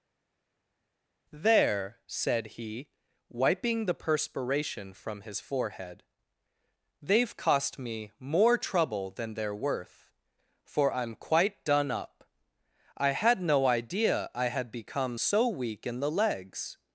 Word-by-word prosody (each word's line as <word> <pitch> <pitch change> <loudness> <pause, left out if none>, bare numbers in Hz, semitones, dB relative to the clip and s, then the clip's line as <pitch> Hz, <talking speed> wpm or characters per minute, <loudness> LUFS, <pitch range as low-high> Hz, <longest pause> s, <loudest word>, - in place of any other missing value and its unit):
"There," 120 - +3
said 115 -2 -1
he, 115 +4 -8 0.4
wiping 190 - +1
the 175 -4 0
perspiration 135 -9 -1
from 100 +1 -8
his 100 -1 -5
forehead. 95 -9 -5 1.0
"They've 220 +10 +3
cost 140 +1 +2
me 110 -4 -7
more 185 - +4
trouble 115 - -1
than 110 +3 -7
they're 105 -1 -3
worth, 105 -5 -5 0.5
for 140 -2 +1
I'm 120 -3 -3
quite 175 - +1
done 145 -2 +3
up. - - -6 0.7
I 140 0 +2
had 215 - +3
no 145 -5 +3
idea 125 - +1
I 125 +1 0
had 120 -1 -3
become 125 +1 -4
so 210 - +4
weak 125 - -4
in 120 0 -4
the 145 +2 0
legs. 170 - -2
130 Hz, 120 wpm, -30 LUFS, 110-160 Hz, 1.0 s, more